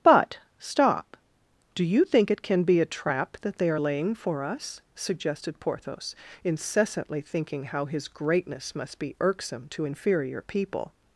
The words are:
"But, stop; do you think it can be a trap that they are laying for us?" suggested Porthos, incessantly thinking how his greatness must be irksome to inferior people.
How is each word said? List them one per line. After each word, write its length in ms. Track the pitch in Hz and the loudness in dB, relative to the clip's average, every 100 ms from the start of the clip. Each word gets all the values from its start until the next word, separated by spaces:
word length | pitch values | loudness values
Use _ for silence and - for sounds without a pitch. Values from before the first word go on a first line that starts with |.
"But, 360 | 339 262 - - _ _ | 10 8 6 -8 _ _
stop; 580 | - - 269 98 - - _ _ _ _ _ | -4 4 4 2 -6 -20 _ _ _ _ _
do 80 | - | -4
you 220 | 170 220 | 0 2
think 260 | 381 254 208 | 4 4 4
it 100 | 208 | 0
can 220 | - 185 | 2 2
be 180 | 175 175 | 4 4
a 60 | 160 | 2
trap 500 | - 160 131 - - | -2 -2 -2 -4 -6
that 180 | 202 - | -8 -2
they 100 | 175 | 0
are 100 | 156 | 0
laying 380 | 147 143 175 | 0 0 -2
for 300 | 226 190 147 | -2 -4 -4
us?" 360 | 143 262 - - _ | -4 -8 -10 -16 _
suggested 640 | - - 170 160 147 - - | -10 -6 -4 -4 -4 -8 -6
Porthos, 560 | - - - - - - - - | -6 -6 -8 -12 -14 -16 -20 -6
incessantly 800 | 185 160 - 214 214 - - 151 | -4 -4 0 0 0 -2 -6 -8
thinking 460 | - 170 151 143 | -4 -6 -4 -6
how 200 | 135 143 | -6 -6
his 220 | 143 151 - | -4 -6 -8
greatness 640 | - 151 175 147 135 - | -6 0 0 -2 -12 -10
must 240 | 156 131 - | -10 -10 -8
be 200 | 143 - | -10 0
irksome 480 | 185 190 - 120 - | 0 0 -8 -12 -10
to 120 | - | -6
inferior 600 | 151 143 208 180 131 131 | -6 -2 0 0 0 -8
people. 500 | - 202 196 - - _ _ | -6 -4 -2 -4 -8 _ _